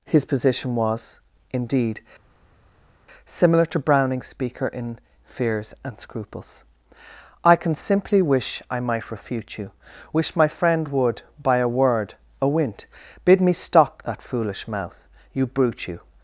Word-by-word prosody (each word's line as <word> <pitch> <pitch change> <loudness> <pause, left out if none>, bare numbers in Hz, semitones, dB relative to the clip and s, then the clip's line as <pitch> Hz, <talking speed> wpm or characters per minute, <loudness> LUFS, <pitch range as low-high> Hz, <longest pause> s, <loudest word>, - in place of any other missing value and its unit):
His 155 -4 +3
position 130 -2 +1
was, 110 -1 -2 0.3
indeed, 120 -3 -1 1.2
similar 165 -1 +4
to 165 - -2
Browning's 135 -3 +1
speaker 125 -2 -4
in" 120 -2 -9 0.3
Fears 110 -4 -4
and 135 -5 -10
Scruples": 110 -3 -10 0.8
I 170 0 +9
can 165 -2 -2
simply 200 +3 +3
wish 135 -7 +1
I 125 - -3
might 115 -2 -3
refute 115 +1 -8
you. 100 -2 -9 0.4
Wish 160 +1 +1
my 155 -2 +5
friend 165 -1 0
would, 130 -4 0 0.2
by 130 -3 +3
a 125 -1 +1
word, 120 -4 +1 0.3
a 135 - +3
wint, 145 -6 -2 0.4
Bid 185 +1 +7
me 180 -1 +4
stop 160 -4 +5
that - - -7
foolish 110 -6 -4
mouth, - - -8 0.3
you 135 -1 0
brute 125 -2 -1
you 85 -2 -9
130 Hz, 140 wpm, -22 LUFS, 115-155 Hz, 1.2 s, I